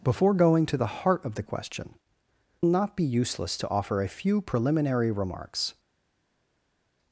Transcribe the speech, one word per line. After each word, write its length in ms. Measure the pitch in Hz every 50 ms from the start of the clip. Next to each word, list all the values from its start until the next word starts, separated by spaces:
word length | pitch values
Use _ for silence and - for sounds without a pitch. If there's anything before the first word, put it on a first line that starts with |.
| -
Before 300 | 131 120 - 180 202 202
going 320 | 180 175 165 160 165 160
to 120 | 151 -
the 100 | 127 120
heart 360 | 113 - - - 185 185 - -
of 100 | 123 107
the 80 | 110 104
question, 500 | - - - - - - - - - - _ _ _ _ _ _ _ _ _ _ _ _ _ -
not 320 | 170 175 185 202 202 _
be 80 | - 170
useless 520 | 139 120 120 123 - - - 92 - - -
to 100 | - -
offer 340 | - 101 98 - 107 98
a 60 | 98 95
few 340 | - - - 190 208 208
preliminary 720 | 190 - - 120 117 135 156 160 147 139 131 120 117 113
remarks. 640 | 107 101 98 92 82 - 80 - - - - - - _ _ _ _ _ _ _ _ _ _ _ _ _ _ _ _ _ _ _ _ _ _ _ _ _ _ _